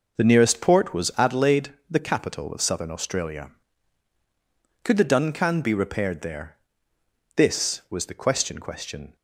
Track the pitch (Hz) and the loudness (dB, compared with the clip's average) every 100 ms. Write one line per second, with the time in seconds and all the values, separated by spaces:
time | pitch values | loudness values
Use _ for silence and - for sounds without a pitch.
0 | _ - 113 117 117 - - 180 196 87 | _ 2 6 8 6 4 4 4 2 -4
1 | 82 - 123 127 139 143 139 _ _ 160 | -4 0 0 2 2 2 -2 _ _ -4
2 | - 156 - - 80 - - 87 82 82 | -2 -4 -4 -10 -10 -6 -4 -4 -6 -8
3 | - 92 80 76 67 _ _ _ _ _ | -6 -4 -4 -8 -14 _ _ _ _ _
4 | _ _ _ _ _ _ _ _ - 208 | _ _ _ _ _ _ _ _ 0 2
5 | 160 131 156 143 175 165 117 104 98 - | 4 2 0 -2 -2 0 0 0 -2 -2
6 | 98 82 85 76 80 _ _ _ _ _ | -4 -4 -8 -10 -12 _ _ _ _ _
7 | _ _ _ - 160 - - - _ 90 | _ _ _ 2 2 2 -6 -8 _ -10
8 | - - 127 131 - 80 - 85 - 76 | -8 -4 -2 -2 -4 -8 -12 -12 -12 -14
9 | 71 _ | -16 _